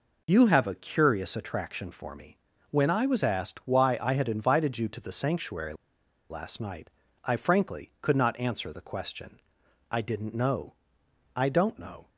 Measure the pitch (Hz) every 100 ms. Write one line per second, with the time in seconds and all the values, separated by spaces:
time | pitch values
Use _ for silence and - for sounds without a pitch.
0 | _ _ - 202 233 156 107 95 - -
1 | 151 104 90 113 - 104 87 - 92 -
2 | 78 71 73 _ _ _ _ 147 143 196
3 | 269 254 120 95 - - - 127 131 123
4 | 120 135 123 107 117 151 151 117 113 -
5 | - - 139 170 - 82 78 80 _ _
6 | _ _ _ 80 80 - 107 85 - _
7 | _ _ - 120 - 190 190 85 - _
8 | - 139 120 117 123 104 87 78 - 98
9 | - - - - _ _ _ _ _ 117
10 | 110 107 107 117 131 110 - _ _ _
11 | _ _ _ - 135 151 208 - 92 -
12 | _